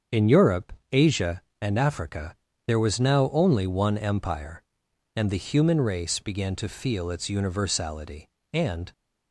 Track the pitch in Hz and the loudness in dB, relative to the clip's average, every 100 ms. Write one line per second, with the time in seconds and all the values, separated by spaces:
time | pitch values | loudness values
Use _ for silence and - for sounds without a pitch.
0 | _ 113 107 151 165 90 - - _ 131 | _ 2 6 6 6 2 -6 -20 _ 4
1 | 160 123 87 85 _ _ 104 101 143 - | 4 2 -2 -4 _ _ -2 0 0 -2
2 | 82 - 78 - _ _ - 113 110 101 | -8 -8 -10 -14 _ _ -2 2 2 2
3 | 127 143 135 151 185 117 95 92 104 104 | 2 4 2 2 4 4 2 0 0 0
4 | 104 101 95 78 73 82 _ _ _ _ | 0 -2 -2 -6 -8 -16 _ _ _ _
5 | _ - 107 95 - 147 160 165 117 90 | _ -2 -2 -2 0 2 4 2 0 -2
6 | 85 - - 98 95 92 107 - 135 104 | -4 -6 -6 -4 -4 -4 -6 -6 -4 -4
7 | 87 85 - 101 98 87 95 - 80 78 | -4 -6 -4 -2 -2 -2 -2 -2 -4 -8
8 | 76 73 - _ _ 156 147 85 90 _ | -12 -14 -18 _ _ -4 -2 -4 -10 _
9 | _ _ _ | _ _ _